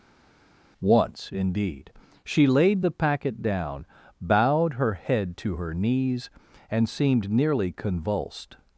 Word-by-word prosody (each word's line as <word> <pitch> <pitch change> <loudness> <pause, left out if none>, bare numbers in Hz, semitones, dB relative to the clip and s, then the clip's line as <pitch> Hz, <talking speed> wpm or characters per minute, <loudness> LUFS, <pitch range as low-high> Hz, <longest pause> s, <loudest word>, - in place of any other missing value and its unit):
Once, - - +2
indeed, 95 -6 -3 0.3
she 145 -2 +4
laid 175 +9 +4
the 180 -1 +1
packet 145 -7 -2
down, 90 -10 -4 0.3
bowed 135 - +3
her 115 -4 0
head 95 -4 -3
to 105 -6 -4
her 85 -2 -6
knees, 125 +6 -1 0.4
and 115 +1 +1
seemed 125 -8 +1
nearly 120 - +1
convulsed. 100 +1 -5
110 Hz, 115 wpm, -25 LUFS, 95-140 Hz, 0.4 s, she